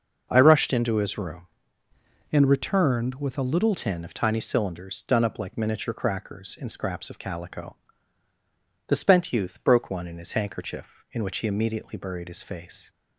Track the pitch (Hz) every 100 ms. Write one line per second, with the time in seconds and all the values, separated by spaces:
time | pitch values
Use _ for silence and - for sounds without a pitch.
0 | _ _ _ 127 143 151 - 123 120 110
1 | 101 - 90 85 85 _ _ _ _ _
2 | _ _ _ 147 135 139 - 196 156 120
3 | 120 131 143 - 127 160 220 196 - 85
4 | 85 - 113 110 - 120 101 87 95 -
5 | - 120 117 - 95 - 110 110 - -
6 | 113 98 - 95 95 - 123 - 98 90
7 | - - 98 85 85 - 85 - _ _
8 | _ _ _ _ _ _ _ _ - 139
9 | - 180 - 113 92 - - 123 - 90
10 | 87 85 87 113 104 - - 76 - _
11 | _ 120 98 - 107 101 113 110 - 104
12 | 98 90 87 85 - 87 85 - - _
13 | _